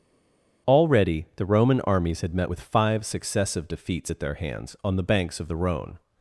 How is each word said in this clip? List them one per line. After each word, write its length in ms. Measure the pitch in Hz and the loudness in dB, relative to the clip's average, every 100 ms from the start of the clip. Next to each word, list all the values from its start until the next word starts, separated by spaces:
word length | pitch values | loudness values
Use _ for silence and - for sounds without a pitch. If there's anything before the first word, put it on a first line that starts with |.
| _ _ _ _ _ _ - | _ _ _ _ _ _ 4
Already 600 | 139 165 123 87 80 - - | 4 6 4 4 -2 -6 -8
the 80 | |
Roman 360 | 92 107 123 131 | 2 4 4 2
armies 420 | - 95 85 82 | 2 2 0 -2
had 100 | 90 | -4
met 180 | 90 90 | -2 -2
with 120 | 87 | -6
five 440 | - 113 110 110 | -2 0 2 0
successive 600 | 107 113 - 110 95 92 76 | -4 -8 -4 -2 -2 -4 -8
defeats 460 | 82 - 87 - | -10 -4 -4 -4
at 100 | 80 | -6
their 140 | 71 | -6
hands 420 | 73 80 55 60 - | -6 -6 -8 -12 -6
on 140 | 101 95 | -2 -2
the 60 | |
banks 360 | 90 104 85 - | 2 0 0 -6
of 100 | 82 | -6
the 80 | |
Rhone. 440 | 82 90 78 50 87 _ _ | -2 0 -2 -6 -16 _ _